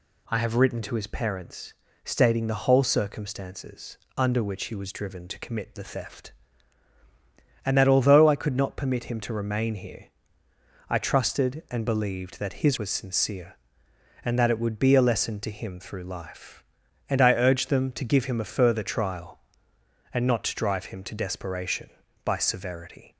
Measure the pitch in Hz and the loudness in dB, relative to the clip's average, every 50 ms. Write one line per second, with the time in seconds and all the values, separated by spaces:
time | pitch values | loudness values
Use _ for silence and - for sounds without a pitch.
0 | _ _ _ _ _ - 113 110 117 113 113 120 131 131 - 117 107 - 123 113 | _ _ _ _ _ -4 -2 -2 0 0 4 4 4 4 2 -4 -6 -4 -4 -6
1 | 101 - - - 123 110 98 92 87 - - - - - - _ _ _ _ _ | -4 -6 -6 -4 -2 -2 -2 -4 -8 -12 -14 -16 -16 -18 -20 _ _ _ _ _
2 | _ - - - 127 117 113 113 113 110 107 104 - - 127 135 131 - - 127 | _ -10 2 4 4 4 4 2 0 -2 -4 -2 4 4 6 6 4 2 0 -2
3 | 104 101 - - 104 - - - 95 92 92 - - - - - - - - _ | -2 -2 -6 -10 -10 -8 -10 -10 -10 -10 -12 -14 -14 -14 -16 -16 -18 -18 -18 _
4 | _ _ _ - 131 127 123 120 107 101 98 - - - 113 98 98 95 - - | _ _ _ 0 0 2 2 0 0 -2 -4 -6 -6 -8 -6 -6 -8 -8 -8 -8
5 | 104 95 98 90 87 92 - - - - 117 110 98 - _ - 98 - - 98 | -8 -8 -8 -10 -12 -12 -12 -12 -8 -6 -6 -6 -6 -8 _ -12 -12 -8 -8 -10
6 | - - - - - - - _ _ _ _ _ _ _ _ _ _ _ _ _ | -10 -10 -16 -18 -20 -20 -20 _ _ _ _ _ _ _ _ _ _ _ _ _
7 | _ _ _ _ _ _ _ _ _ _ _ _ _ 135 135 135 135 135 135 135 | _ _ _ _ _ _ _ _ _ _ _ _ _ 2 4 6 6 6 6 6
8 | 123 139 143 151 156 156 147 139 - 151 127 127 139 135 - - 147 131 127 120 | 8 8 8 10 8 8 4 2 0 -2 0 0 0 -2 -2 -4 -2 -2 -2 -2
9 | - - 120 113 - - 113 107 101 104 104 107 113 113 110 92 95 85 - - | -4 -6 -8 -8 -6 -4 -4 -4 -2 -2 -2 -2 -2 -2 -4 -6 -8 -12 -14 -16
10 | - _ _ _ _ _ _ _ _ _ _ _ _ _ _ _ _ _ 117 117 | -18 _ _ _ _ _ _ _ _ _ _ _ _ _ _ _ _ _ -2 -2
11 | - - - 135 123 - - - 131 127 131 156 - _ 120 117 110 113 110 110 | 0 2 2 2 2 0 0 0 0 0 0 -6 -10 _ -6 -2 0 0 0 0
12 | 107 101 95 92 92 90 - - 104 95 - - - 147 131 - 107 - - - | 0 -2 -4 -6 -8 -10 -8 -8 -8 -8 -4 0 0 2 2 0 -4 -4 -6 -8
13 | - 95 - - - - 104 92 82 - - _ _ _ _ _ _ _ _ _ | -6 -4 -4 -2 -2 -2 -4 -8 -10 -14 -18 _ _ _ _ _ _ _ _ _
14 | _ _ _ - - 123 120 120 120 117 117 107 113 117 110 104 135 131 135 135 | _ _ _ -6 -4 0 2 2 4 2 2 2 0 -2 0 2 4 6 6 6
15 | 127 123 113 101 - - 107 101 - 110 98 - 120 101 92 90 - - - 92 | 6 4 2 0 -2 -4 -6 -6 -8 -10 -8 -6 -8 -8 -8 -10 -12 -10 -10 -8
16 | 90 92 92 87 85 - - - - - - - _ _ _ _ _ _ _ _ | -8 -8 -8 -10 -10 -12 -16 -18 -20 -20 -20 -20 _ _ _ _ _ _ _ _
17 | _ _ 139 131 131 123 123 110 123 131 139 131 - - 143 131 131 131 - - | _ _ 2 4 6 6 6 6 4 4 4 2 0 0 0 0 0 -2 -4 -6
18 | 127 110 143 131 120 - 123 113 107 - - - 127 120 110 110 101 - - - | -2 2 2 2 2 2 -4 -4 -4 -4 2 4 4 4 4 2 -4 -4 -2 -2
19 | 107 95 92 85 85 - - _ _ _ _ _ _ _ _ _ _ _ _ _ | -2 -2 -4 -6 -10 -14 -18 _ _ _ _ _ _ _ _ _ _ _ _ _
20 | _ _ - 123 120 127 123 110 - - - - 117 104 98 92 - - - 95 | _ _ -2 0 2 2 2 0 0 -6 -4 -2 -2 0 0 -2 -4 -8 -12 -10
21 | 95 - 117 101 104 95 - - - 95 92 90 92 90 - - - - _ _ | -10 -10 -6 -6 -4 -6 -6 -6 -6 -6 -4 -4 -4 -4 -6 -6 -8 -14 _ _
22 | _ _ _ _ _ 110 98 92 - - - 95 92 92 87 85 85 - - - | _ _ _ _ _ -2 0 0 -2 -4 -4 -4 -6 -8 -8 -8 -12 -14 -18 -20
23 | - - _ | -20 -20 _